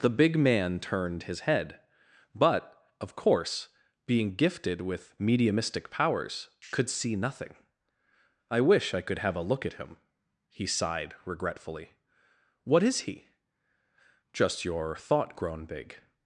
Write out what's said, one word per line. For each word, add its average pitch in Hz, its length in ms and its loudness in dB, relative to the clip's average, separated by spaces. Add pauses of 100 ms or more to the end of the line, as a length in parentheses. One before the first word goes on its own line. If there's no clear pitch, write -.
The 123 80 4
big 151 280 4
man 101 420 4
turned 87 440 -4
his 90 180 -6
head, 87 380 -2 (540)
but, 127 500 0 (160)
of - 160 -8
course, - 540 2 (380)
being 110 280 0
gifted 95 460 0
with 92 380 -6
mediumistic 110 720 2
powers, 123 580 -2 (220)
could 127 180 0
see 113 260 -4
nothing. 110 400 -6 (960)
"I 120 120 2
wish 165 340 4
I 90 60 -2
could 92 180 -4
have 95 160 0
a 87 60 -2
look 107 220 -2
at - 100 -4
him," - 240 -14 (520)
he - 160 -8
sighed 82 480 -2 (100)
regretfully. 82 680 -8 (720)
"What 156 180 4
is 247 200 2
he?" - 240 -10 (1080)
"Just - 320 0
your 80 300 -4
thought 143 400 -2
grown 80 300 -6
big." 73 320 -12 (280)